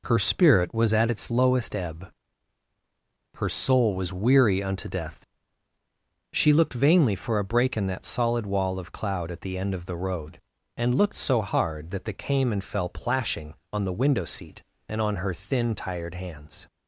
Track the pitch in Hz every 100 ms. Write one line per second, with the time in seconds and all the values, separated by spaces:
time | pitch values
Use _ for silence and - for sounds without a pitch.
0 | - 117 - - 175 101 90 113 113 107
1 | 113 113 - 120 127 127 - 101 87 80
2 | 87 _ _ _ _ _ _ _ _ _
3 | _ _ _ - 98 - - 131 117 95
4 | 90 90 110 135 117 95 98 95 - 92
5 | 78 - _ _ _ _ _ _ _ _
6 | _ _ _ - 151 151 156 117 139 180
7 | 127 98 - 107 98 120 127 110 98 92
8 | - - 117 120 104 98 95 95 87 -
9 | 104 95 85 85 95 92 98 92 87 85
10 | 92 90 76 - _ _ _ - 120 123
11 | 208 - - 123 101 147 87 78 80 95
12 | - 98 - 139 131 101 - 101 90 -
13 | - 131 117 - 76 - _ 104 95 92
14 | 139 117 85 - 82 - _ _ - 107
15 | 107 98 95 90 - 127 117 107 - 87
16 | 85 87 90 76 76 - - _